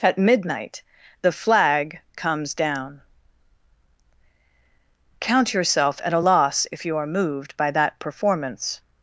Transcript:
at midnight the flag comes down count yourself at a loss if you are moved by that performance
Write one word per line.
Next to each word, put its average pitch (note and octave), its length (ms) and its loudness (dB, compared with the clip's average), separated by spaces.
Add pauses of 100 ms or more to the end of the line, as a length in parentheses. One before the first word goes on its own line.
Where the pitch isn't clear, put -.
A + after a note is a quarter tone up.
at F#3+ 140 4
midnight F#3+ 640 0 (400)
the F3+ 100 4
flag D#3 680 2 (160)
comes D3+ 400 -4
down C#3+ 460 -6 (2250)
count A#3+ 340 0
yourself E3 500 0
at E3 80 0
a E3 80 2
loss E3+ 540 2
if D#3+ 120 -12
you D#3+ 140 -4
are D3+ 80 -4
moved D3+ 500 -4
by D3 160 0
that D3+ 280 0
performance D3+ 800 -4 (200)